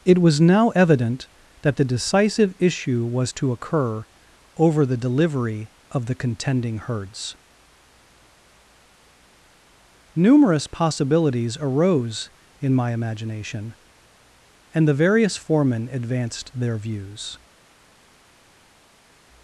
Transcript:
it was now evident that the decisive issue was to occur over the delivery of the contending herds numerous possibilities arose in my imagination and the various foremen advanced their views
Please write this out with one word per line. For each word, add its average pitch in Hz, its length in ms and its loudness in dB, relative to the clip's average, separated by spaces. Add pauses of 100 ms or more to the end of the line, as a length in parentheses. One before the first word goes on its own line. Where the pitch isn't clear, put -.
it 180 160 6
was 160 220 4
now 196 320 6
evident 131 540 2 (360)
that 143 140 0
the 147 80 2
decisive 196 720 0
issue 135 460 0
was 120 280 -4
to 135 180 -2
occur 117 540 -4 (520)
over 156 280 4
the 127 120 -2
delivery 123 760 -2 (200)
of 123 140 -4
the 123 100 -4
contending 120 640 -4
herds 101 580 -10 (2750)
numerous 196 520 4
possibilities 139 920 0
arose 139 720 -2 (280)
in 135 160 0
my 123 180 0
imagination 110 840 -8 (1000)
and 160 140 4
the 151 60 2
various 190 440 2
foremen 127 540 0
advanced 123 640 -6
their 120 220 -4
views 104 640 -10 (2000)